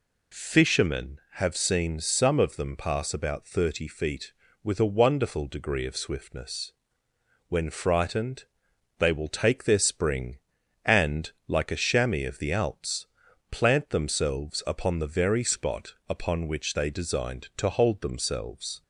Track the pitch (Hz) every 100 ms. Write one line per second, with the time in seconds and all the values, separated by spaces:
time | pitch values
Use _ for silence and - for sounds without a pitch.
0 | _ _ _ - - 156 160 - 92 67
1 | 65 69 _ - 92 - - 90 82 80
2 | - - 127 147 92 - 71 69 82 71
3 | - 76 76 73 - - 85 - 78 -
4 | 78 69 - _ _ _ 104 98 110 101
5 | 120 147 117 - 71 76 73 69 64 -
6 | - 69 - 65 62 - - _ _ _
7 | _ _ _ _ _ 87 78 - 92 85
8 | 87 113 120 131 - _ _ _ _ _
9 | 85 76 76 - 110 127 - 104 - -
10 | 80 67 62 64 _ _ _ _ - 110
11 | 76 76 82 _ - 82 - 80 - 123
12 | 123 78 65 - 73 95 82 - - -
13 | - _ _ _ _ - 117 143 - 87
14 | 76 - 76 67 76 - - - 92 85
15 | 76 80 90 113 120 - 73 53 - _
16 | _ - - 82 80 78 - - 76 76
17 | 85 76 62 64 - - 95 - 120 101
18 | 73 62 - 64 57 - - -